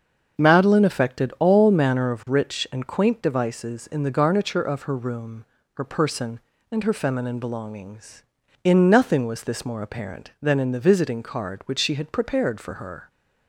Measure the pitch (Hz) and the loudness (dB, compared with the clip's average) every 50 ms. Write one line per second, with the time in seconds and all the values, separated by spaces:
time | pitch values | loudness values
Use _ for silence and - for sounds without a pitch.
0 | _ _ _ _ _ _ _ - 151 156 165 180 190 202 208 208 208 185 - - | _ _ _ _ _ _ _ 4 6 8 8 8 6 6 6 6 4 4 4 0
1 | 131 123 _ - 135 120 - _ 160 180 196 208 214 214 202 165 139 131 127 127 | 0 0 _ -4 -4 -4 -2 _ 4 6 6 6 6 6 4 4 4 2 2 0
2 | 127 123 120 117 - 139 139 143 - - - - - - - 131 127 - - - | 0 -2 -2 -4 -4 0 0 0 0 -2 -6 -8 -8 -8 -8 -10 -10 -6 -2 0
3 | 196 233 226 - - 156 127 131 120 117 117 - - 117 120 113 - - - 151 | 2 0 0 0 -4 -2 0 0 -2 -2 -4 -8 -10 -10 -10 -10 -12 -8 -6 -4
4 | 143 139 127 151 147 156 185 208 196 - - 180 - - 143 135 - - 139 127 | -4 -2 0 2 2 2 2 0 -2 -2 -4 -4 -2 -2 -6 -6 -4 -6 -6 -4
5 | 117 123 120 117 113 113 113 113 113 _ _ _ _ _ _ - 135 _ - - | -4 -6 -6 -6 -10 -12 -14 -16 -18 _ _ _ _ _ _ -12 -10 _ -2 -2
6 | 160 143 - - 127 117 117 123 _ _ _ _ _ _ 226 220 190 220 214 - | -2 -2 -2 -6 -8 -8 -8 -14 _ _ _ _ _ _ -6 -4 -2 -2 -2 -2
7 | - 135 131 127 123 123 120 120 120 120 117 113 110 107 107 104 95 98 107 110 | -2 -2 -2 -2 -4 -6 -6 -6 -6 -6 -6 -8 -8 -10 -12 -14 -14 -16 -18 -18
8 | - - - - _ _ _ _ _ _ _ _ _ 180 180 185 180 180 208 240 | -20 -20 -20 -20 _ _ _ _ _ _ _ _ _ 4 4 6 6 6 6 4
9 | 254 - - 139 120 113 113 - - - 117 - - 123 117 110 104 - - 117 | 4 2 0 0 0 -4 -6 -8 -6 -8 -8 -6 -8 -8 -8 -8 -8 -10 -10 -10
10 | 104 98 95 - - - _ _ 143 147 143 139 131 127 127 123 120 175 202 180 | -10 -10 -12 -14 -16 -20 _ _ -2 0 0 2 0 -2 -4 2 4 4 4 4
11 | 160 - 120 113 113 - - 127 104 90 95 92 - - 135 - - - 151 135 | 2 -2 -4 -8 -8 -8 -8 -8 -8 -8 -10 -10 -8 -8 -4 -4 -2 -2 -2 -4
12 | 156 - - - 220 - - 269 240 139 110 - - - 101 - 107 92 87 - | -6 -6 -4 -4 -4 -2 -2 -2 -2 -2 -4 -6 -10 -14 -12 -12 -12 -12 -12 -14
13 | - _ _ _ _ _ _ _ _ | -18 _ _ _ _ _ _ _ _